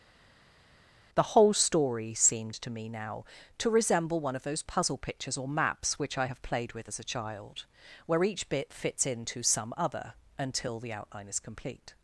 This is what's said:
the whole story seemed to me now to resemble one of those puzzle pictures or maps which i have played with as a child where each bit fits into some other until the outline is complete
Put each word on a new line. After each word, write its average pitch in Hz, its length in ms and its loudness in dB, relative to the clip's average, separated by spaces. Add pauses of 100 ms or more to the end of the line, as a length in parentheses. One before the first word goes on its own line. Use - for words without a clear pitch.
(1120)
the 165 80 6
whole 214 300 8
story 120 600 2
seemed 110 400 2
to - 180 -10
me 110 180 -8
now 110 360 -8 (340)
to 240 120 2
resemble 170 500 4
one 135 160 -2
of - 80 -6
those 147 180 -2
puzzle - 360 0
pictures - 380 -6
or 131 120 -4
maps 143 500 0
which 139 180 -4
i 131 100 0
have 131 200 -4
played 120 300 -4
with 113 180 -12
as - 100 -8
a 117 60 -12
child 107 600 -8 (400)
where 165 180 4
each 202 240 -2
bit 139 240 -2
fits - 320 -2
into 120 380 -4
some 117 340 0
other 113 380 -4 (240)
until 123 420 -4
the 117 140 -8
outline 104 340 -12
is - 120 -4
complete - 520 -12 (100)